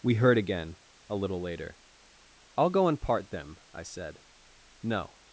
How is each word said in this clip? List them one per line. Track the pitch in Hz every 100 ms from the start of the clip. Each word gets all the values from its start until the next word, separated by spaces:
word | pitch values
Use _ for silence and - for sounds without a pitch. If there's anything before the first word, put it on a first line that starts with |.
we | 123
heard | 110 123 117
again, | 98 92 80 82 - - -
a |
little | 104 95 92
later.' | 90 80 76 - - - - - - - - -
I'll | 170
go | 190 180
and | 151
part | - 113 92
them," | 82 73 80 -
I | -
said.' | 85 - 80 76 - - - - - -
No. | 113 107 78 - -